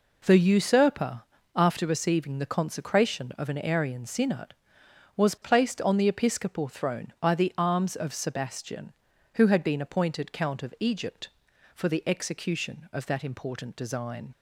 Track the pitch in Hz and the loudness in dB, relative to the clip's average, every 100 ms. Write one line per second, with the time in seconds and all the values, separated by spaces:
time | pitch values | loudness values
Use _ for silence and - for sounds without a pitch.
0 | _ _ - 190 175 202 - 247 285 - | _ _ 6 6 8 4 4 6 6 2
1 | 127 120 _ _ _ - 175 - 160 160 | -8 -8 _ _ _ 2 2 4 -2 0
2 | - 170 147 139 139 - 160 - - 196 | 2 0 -2 -6 -4 -2 -2 -6 0 2
3 | 226 - 127 - 147 143 160 165 143 123 | 2 -2 -10 -8 -6 -4 -2 0 -2 -6
4 | 120 - 269 139 107 - _ _ - - | -8 -2 -2 -2 -10 -20 _ _ -20 -20
5 | _ - 208 - - 240 254 - 190 196 | _ 2 2 2 2 4 4 0 0 2
6 | 202 190 233 - 196 - 139 - 139 117 | 2 2 0 0 -6 -4 -6 -4 -4 -4
7 | - _ 170 165 185 - 175 180 185 - | -10 _ 0 2 0 2 0 2 -2 -4
8 | 151 - - 135 131 - - - - _ | -8 -4 -6 -4 -6 -8 -12 -12 -12 _
9 | _ _ _ - 220 196 156 147 143 - | _ _ _ 4 4 6 2 -2 -2 0
10 | 170 156 147 - 156 131 127 - 226 202 | 0 -2 -10 -4 -4 -4 -10 -4 -2 -2
11 | - _ - _ _ _ _ - 180 160 | -6 _ -18 _ _ _ _ -4 -2 0
12 | - 180 - 170 - 170 - 151 160 - | 0 -2 -4 -6 -4 -4 -6 -10 -10 -10
13 | - 139 143 127 135 123 123 - 120 127 | -4 -4 -4 -8 -8 -8 -12 -10 -6 -6
14 | 120 117 113 - | -6 -10 -12 -18